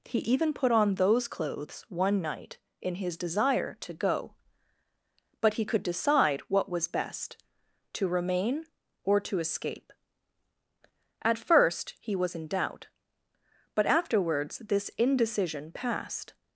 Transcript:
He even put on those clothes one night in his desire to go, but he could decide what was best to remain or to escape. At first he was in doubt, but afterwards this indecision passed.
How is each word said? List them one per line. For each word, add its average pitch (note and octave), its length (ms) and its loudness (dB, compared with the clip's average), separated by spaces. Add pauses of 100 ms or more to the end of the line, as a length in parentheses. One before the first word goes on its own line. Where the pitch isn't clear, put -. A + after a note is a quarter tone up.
He - 140 -2
even C#4+ 340 2
put B3 180 0
on G#3+ 240 4
those G3+ 320 2
clothes C#3+ 600 -6
one F#3+ 320 0
night D3+ 360 -6 (240)
in F3+ 140 -4
his F3+ 220 -4
desire F3+ 640 -2
to - 120 -10
go, E3 420 -2 (1040)
but G#3+ 160 4
he A3 100 0
could G#3+ 180 0
decide F3 640 2
what G3 220 0
was E3+ 180 -2
best - 500 -6 (560)
to G3 140 -2
remain F3+ 580 0 (380)
or G3+ 180 4
to G3+ 180 -2
escape. - 540 -6 (1300)
At A3+ 160 2
first A3 640 4
he G#3 160 -2
was F3+ 200 0
in D#3+ 120 -6
doubt, - 400 -4 (880)
but G#3 100 4
afterwards F#3 760 0
this G3+ 380 -2
indecision G#3+ 760 0
passed. - 600 -6 (220)